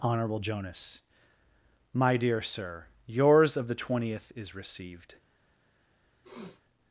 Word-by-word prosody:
Honorable 115 Hz, -2 st, -1 dB
Jonas." 100 Hz, -4 st, -7 dB, 0.9 s
My 125 Hz, 0 st, +4 dB
Dear 120 Hz, -2 st, +1 dB
Sir:" 85 Hz, -6 st, -7 dB, 0.2 s
Yours 145 Hz, +5 st, +6 dB
of 135 Hz, -5 st, -3 dB
the 120 Hz, -, -3 dB
twentieth 115 Hz, -4 st, -4 dB
is 105 Hz, -5 st, -12 dB
received. 90 Hz, -2 st, -11 dB
115 Hz, 95 wpm, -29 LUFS, 95-125 Hz, 0.9 s, Yours